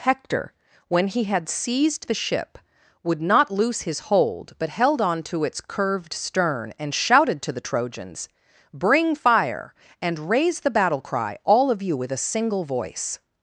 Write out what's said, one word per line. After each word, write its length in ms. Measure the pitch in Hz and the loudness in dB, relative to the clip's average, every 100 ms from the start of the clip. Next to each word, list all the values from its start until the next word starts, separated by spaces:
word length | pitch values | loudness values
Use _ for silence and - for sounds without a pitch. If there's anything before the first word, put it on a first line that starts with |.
Hector, 520 | 262 262 _ 117 - _ _ _ _ | 2 0 _ -4 -4 _ _ _ _
when 200 | 175 196 | 2 2
he 180 | 233 | 0
had 220 | 202 196 165 | 0 0 -2
seized 600 | - - 254 311 - - | -6 -2 2 2 0 -4
the 60 | |
ship, 440 | 220 - 110 - - _ _ _ _ | -4 -2 -2 -4 -14 _ _ _ _
would 180 | 170 160 | -2 -2
not 300 | 165 226 294 | 4 4 4
loose 300 | 196 233 233 | 0 0 -2
his 180 | 170 147 | -6 -6
hold 540 | - 202 127 87 - - | 2 4 4 0 -12 -6
but 120 | 156 | -6
held 320 | 175 254 294 | 2 2 4
on 200 | 196 165 | 0 0
to 200 | 151 170 | -4 -2
its 160 | 147 - | -2 -4
curved 540 | - - 196 196 165 | -8 -4 -2 -2 -6
stern 600 | - - 190 170 131 110 - | -10 -4 0 0 0 -6 -8
and 160 | 151 | -6
shouted 480 | - - 254 294 151 | -4 4 4 4 0
to 100 | - | -4
the 80 | 123 | -8
Trojans, 680 | - 123 120 113 92 78 - _ _ _ _ | -2 -2 -2 -6 -12 -12 -14 _ _ _ _
"Bring 420 | 143 180 294 330 | -2 2 4 2
fire, 600 | 294 247 226 147 82 - _ _ _ | 2 4 4 2 -4 -10 _ _ _
and 280 | 180 160 156 | -4 -4 0
raise 320 | 233 339 320 | 2 2 -2
the 100 | 269 | -10
battle 300 | 214 185 143 | -2 -2 -2
cry 380 | - 131 107 104 | -2 -4 -4 -4
all 260 | - 220 277 | 2 4 4
of 120 | 208 | 0
you 140 | 190 143 | -2 -2
with 160 | 127 | -2
a 40 | 131 | -4
single 480 | - 220 226 196 | -4 -2 -2 -2
voice. 540 | 151 127 104 - - - _ _ | -2 -4 -4 -8 -10 -10 _ _